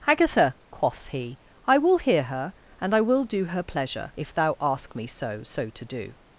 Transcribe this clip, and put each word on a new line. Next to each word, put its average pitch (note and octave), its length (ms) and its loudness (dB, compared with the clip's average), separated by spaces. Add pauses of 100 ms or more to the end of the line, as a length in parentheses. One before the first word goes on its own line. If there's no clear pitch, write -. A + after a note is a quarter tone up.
"Agatha," C#4+ 480 4 (160)
quoth - 380 -2
he, B2+ 280 -8 (300)
"I C4 100 6
will E4+ 220 4
hear F3 240 2
her, C3 300 -6 (260)
and F#3+ 160 0
I A3 60 6
will B3+ 220 2
do G3+ 220 -2
her F3 160 -4
pleasure - 540 -6
if - 180 -10
thou D#3+ 280 0
ask C3+ 340 -2
me A2+ 120 -6
so A2 360 -6
so A#2 280 -6
to - 120 -14
do." A2+ 320 -10 (220)